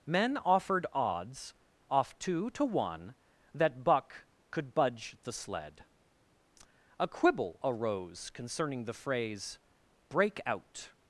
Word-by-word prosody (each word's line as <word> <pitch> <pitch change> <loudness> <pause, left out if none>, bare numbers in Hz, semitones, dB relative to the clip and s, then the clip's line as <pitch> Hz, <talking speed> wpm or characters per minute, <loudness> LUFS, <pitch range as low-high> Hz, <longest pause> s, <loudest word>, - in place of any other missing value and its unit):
Men 205 - +3
offered 185 - +4
odds 130 -2 -2 0.4
off 135 -1 +2
two 185 +4 -1
to 290 - +1
one 90 - -2 0.4
that 145 -6 +2
Buck - - +3 0.2
could 145 -7 -5
budge 115 -2 +1
the - - -7
sled. - - -8 1.1
A - - +3
quibble 335 -10 +3
arose 105 -9 -2
concerning 130 0 -4
the 120 - -5
phrase 115 -6 -3 0.5
"break 195 +6 +3
out." - - -5
135 Hz, 115 wpm, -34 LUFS, 115-185 Hz, 1.1 s, offered